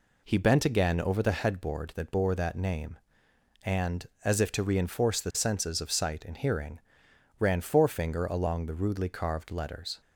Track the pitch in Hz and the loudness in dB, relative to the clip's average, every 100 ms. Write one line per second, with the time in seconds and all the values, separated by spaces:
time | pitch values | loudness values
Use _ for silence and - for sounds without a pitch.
0 | _ _ - 101 110 143 147 107 90 85 | _ _ -2 2 6 6 4 2 2 2
1 | 90 98 110 98 113 92 80 73 76 - | 2 2 0 2 -2 -2 -6 -6 -8 -8
2 | 82 95 95 90 85 - 95 82 76 82 | -2 0 2 2 -2 -2 -2 -2 -6 -12
3 | _ _ _ _ _ _ - 95 90 87 | _ _ _ _ _ _ -2 0 0 -2
4 | - _ 101 104 104 - 101 95 87 - | -8 _ 0 2 2 2 2 2 0 0
5 | 117 - 92 - 117 101 82 82 82 - | 0 0 -4 -2 -2 -2 -4 -4 -4 -2
6 | 82 78 - 78 139 90 76 82 _ _ | -2 -4 -10 -4 0 0 -4 -12 _ _
7 | _ _ _ _ 104 90 - 151 156 - | _ _ _ _ 2 2 4 4 4 2
8 | 82 80 90 90 87 85 82 80 101 95 | -2 -2 -2 0 0 -2 -4 -2 -2 0
9 | 90 - 85 80 - 87 76 76 - - | -4 -2 -4 -4 -4 -6 -6 -8 -10 -12
10 | _ | _